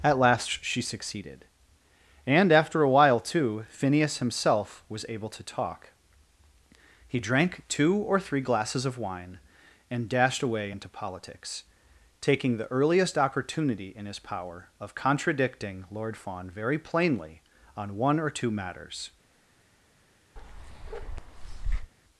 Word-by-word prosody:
At 150 Hz, -2 st, +5 dB
last 120 Hz, -2 st, +4 dB
she -, -, -1 dB
succeeded; 65 Hz, -1 st, -8 dB, 0.8 s
and 170 Hz, +8 st, +6 dB
after 155 Hz, +1 st, +6 dB
a 145 Hz, -, +6 dB
while, 135 Hz, -2 st, +8 dB
too, 115 Hz, -6 st, -1 dB
Phineas 150 Hz, +2 st, +2 dB
himself 110 Hz, -5 st, 0 dB
was 110 Hz, 0 st, -8 dB
able 110 Hz, -1 st, -8 dB
to -, -, -14 dB
talk. -, -, -7 dB, 1.2 s
He 125 Hz, -, -3 dB
drank 130 Hz, -, +1 dB
two 155 Hz, +6 st, +3 dB
or 200 Hz, -1 st, +2 dB
three 145 Hz, -8 st, -3 dB
glasses 125 Hz, +1 st, -1 dB
of 130 Hz, -2 st, -3 dB
wine, 90 Hz, -4 st, -9 dB, 0.5 s
and 120 Hz, -3 st, -4 dB
dashed 130 Hz, +2 st, +3 dB
away 110 Hz, -7 st, -2 dB
into 100 Hz, 0 st, -12 dB
politics, -, -, -10 dB, 0.6 s
taking 130 Hz, -4 st, +2 dB
the 110 Hz, -, -7 dB
earliest 170 Hz, +8 st, +3 dB
opportunity 135 Hz, -, -1 dB
in 105 Hz, -, -12 dB
his 100 Hz, 0 st, -9 dB
power 90 Hz, 0 st, -10 dB
of 105 Hz, -, -13 dB
contradicting 130 Hz, -, -1 dB
Lord 110 Hz, +1 st, -7 dB
Fawn 90 Hz, -3 st, -11 dB
very 110 Hz, -, -2 dB
plainly 150 Hz, -, -1 dB, 0.4 s
on 100 Hz, -1 st, -9 dB
one 145 Hz, +6 st, +3 dB
or 150 Hz, -2 st, -1 dB
two 120 Hz, -4 st, -3 dB
matters. 95 Hz, -4 st, -8 dB
125 Hz, 125 wpm, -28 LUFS, 105-145 Hz, 1.2 s, while